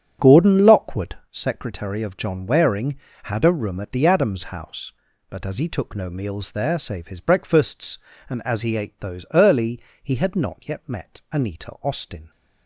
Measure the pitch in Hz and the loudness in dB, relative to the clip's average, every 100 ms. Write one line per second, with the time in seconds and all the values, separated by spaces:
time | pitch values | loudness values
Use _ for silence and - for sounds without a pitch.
0 | _ _ 135 151 190 190 202 214 - - | _ _ 8 8 8 6 8 6 4 -8
1 | 87 - _ - 135 - 117 - 101 104 | -8 -12 _ -6 -6 -6 -10 -8 -6 -6
2 | 107 92 107 92 92 143 151 101 131 139 | -6 -6 -6 -6 0 2 2 2 -4 -6
3 | _ _ - 104 165 170 107 90 104 127 | _ _ -8 2 2 2 -4 -4 -6 0
4 | 156 190 120 95 - 87 - - - _ | 2 2 0 -4 -8 -12 -12 -14 -16 _
5 | _ _ _ 98 95 95 165 - - 104 | _ _ _ -10 -6 -4 -4 -4 -6 -6
6 | 92 90 101 101 101 107 123 170 - 95 | -8 -6 -6 -6 -6 -4 -4 -2 -4 -8
7 | - 90 - 185 - 160 139 - - - | -10 -8 0 0 4 2 2 -4 -8 -8
8 | _ - - 120 127 113 117 110 107 _ | _ -20 -10 -8 -2 -2 0 -2 -6 _
9 | 98 90 - 160 202 135 113 120 _ _ | -10 -10 0 4 4 4 -2 -6 _ _
10 | - 127 185 190 110 - - 147 - 104 | -6 -2 -2 -2 -4 -6 -12 -12 -8 -10
11 | - - _ 151 117 78 - - 139 - | -10 -20 _ -4 -4 -6 -16 -8 -6 -6
12 | - 80 80 _ _ _ | -8 -12 -16 _ _ _